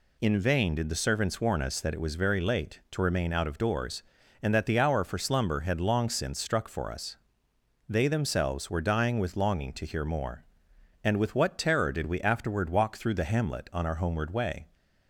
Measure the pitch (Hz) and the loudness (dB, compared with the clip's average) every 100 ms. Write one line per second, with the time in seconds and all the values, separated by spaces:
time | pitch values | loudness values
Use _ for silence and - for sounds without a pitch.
0 | _ _ 110 104 107 143 95 78 78 80 | _ _ 2 4 4 4 2 2 0 0
1 | - 107 95 - 113 87 65 - 82 80 | 2 2 0 0 0 0 0 -2 -4 -2
2 | 80 78 98 101 87 120 76 - _ - | -4 0 0 2 0 -2 -4 -12 _ -2
3 | 92 90 85 85 80 71 113 76 64 - | 0 2 0 0 -2 0 -2 0 -4 -10
4 | _ _ _ _ 107 110 107 113 143 127 | _ _ _ _ 2 2 4 2 4 2
5 | 87 92 - 135 101 73 82 85 92 120 | 0 -4 0 0 2 0 0 0 2 2
6 | 117 - 67 69 - 113 - - 57 57 | 0 -2 -4 -6 -2 -2 -2 -8 -6 -8
7 | - - _ _ _ _ _ _ - 104 | -12 -14 _ _ _ _ _ _ -2 0
8 | 139 151 143 92 69 67 - 85 80 107 | 2 2 0 0 0 -2 -4 -2 0 2
9 | 120 120 90 98 101 90 67 - 80 80 | 2 0 0 0 0 0 -4 -8 -6 -4
10 | 76 80 65 62 - _ _ - - _ | -2 -2 -4 -8 -18 _ _ -20 -20 _
11 | 107 101 107 123 180 - 160 156 78 67 | 0 2 2 2 0 2 0 2 2 0
12 | 76 87 104 117 117 101 82 90 107 - | -2 0 0 0 -2 -2 2 2 2 0
13 | 117 98 80 113 98 64 - 87 82 80 | -2 0 0 0 0 -4 -6 -2 -2 0
14 | 90 80 78 107 110 71 - _ _ _ | 0 0 -2 -2 -4 -6 -12 _ _ _